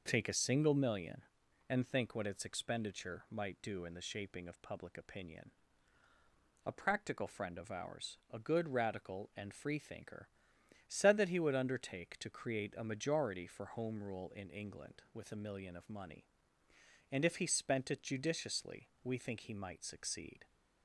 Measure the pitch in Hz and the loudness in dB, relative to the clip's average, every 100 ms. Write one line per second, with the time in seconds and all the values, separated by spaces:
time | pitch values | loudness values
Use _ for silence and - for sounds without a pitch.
0 | - 120 - 95 - 131 151 143 131 104 | 4 2 4 0 4 6 6 6 4 2
1 | 82 - - _ _ _ - 127 123 135 | -4 -10 -14 _ _ _ 0 0 2 0
2 | 113 117 104 98 - - - 117 107 - | 0 -2 -2 -2 -4 -4 0 0 0 -4
3 | 92 85 - 110 101 87 - 95 85 85 | -8 -8 -8 -4 -4 -4 -4 -4 -4 -6
4 | - 107 98 90 87 - - 98 87 - | -6 -6 -6 -6 -8 -12 -8 -8 -8 -10
5 | - 101 90 80 - _ _ _ _ _ | -10 -10 -10 -12 -16 _ _ _ _ _
6 | _ _ _ _ _ _ - - - 202 | _ _ _ _ _ _ -6 0 0 0
7 | - - 101 - 95 87 87 92 87 82 | -2 -2 -4 -4 -6 -6 -6 -6 -6 -8
8 | - - _ 113 113 165 160 127 113 107 | -12 -14 _ -8 2 2 4 4 4 0
9 | - 95 107 - 101 - 147 147 - 82 | -6 -6 -6 -8 -8 -6 -4 -4 -6 -12
10 | - - - _ _ _ _ - _ - | -12 -14 -16 _ _ _ _ -20 _ 8
11 | 202 208 190 180 156 131 127 127 - 92 | 10 10 6 6 6 6 4 0 -2 -8
12 | 85 - 113 - 123 110 104 - 113 107 | -8 -10 -10 -6 -2 0 -2 -4 -4 0
13 | 135 156 127 90 85 - 98 - 113 110 | 4 4 4 0 -6 -8 -8 -2 -2 -2
14 | 101 95 92 98 98 90 104 82 71 - | -4 -4 -6 -8 -8 -8 -8 -8 -12 -16
15 | - 113 101 107 104 98 95 87 - 104 | -14 -12 -8 -6 -4 -6 -6 -10 -8 -8
16 | 90 - _ _ _ _ _ - - - | -8 -10 _ _ _ _ _ -20 -20 -20
17 | _ 135 165 - 175 - - 135 131 139 | _ 4 4 4 2 2 4 2 2 -2
18 | - 135 151 160 - - - - - _ | 0 0 0 0 -2 -4 -6 -12 -14 _
19 | 123 127 - 110 - 104 92 85 - - | -2 -2 -2 -6 -6 -6 -6 -6 -10 -6
20 | - - 80 - - _ _ _ | -6 -4 -6 -14 -20 _ _ _